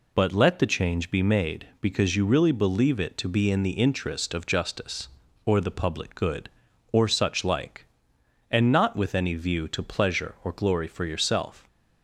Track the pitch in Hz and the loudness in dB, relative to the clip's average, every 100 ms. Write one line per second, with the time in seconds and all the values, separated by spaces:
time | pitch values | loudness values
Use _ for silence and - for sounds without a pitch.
0 | _ - 92 95 147 180 123 - 90 85 | _ 0 2 4 2 4 -2 0 0 -2
1 | 82 95 95 107 80 80 - _ 104 - | -2 0 2 2 0 -6 -14 _ -4 0
2 | 95 98 98 139 170 120 101 95 135 117 | 0 2 2 4 2 2 0 2 2 0
3 | 85 - 92 101 101 98 95 92 131 131 | -4 -4 -2 0 2 2 0 2 0 0
4 | - - - 87 - 90 82 - - - | -6 -6 -6 -6 -2 -2 -2 -10 -12 -12
5 | - - _ _ - 104 92 - 92 80 | -12 -18 _ _ 2 2 0 -2 -4 -4
6 | - - 90 73 - _ _ _ _ 113 | -12 -4 -4 -4 -10 _ _ _ _ 2
7 | 110 - 92 - 92 78 - - _ _ | 2 2 0 0 -2 -2 -4 -16 _ _
8 | _ _ _ _ _ 117 120 151 208 - | _ _ _ _ _ 2 4 4 2 0
9 | 95 92 90 82 87 85 78 - - - | -2 0 -2 -2 -2 -2 -2 -8 -6 0
10 | 98 87 87 - 92 - 101 90 80 - | 0 0 -8 -8 -10 -2 0 0 -4 -6
11 | 85 78 - 104 - - _ _ _ _ | -6 -4 -2 -2 -2 -12 _ _ _ _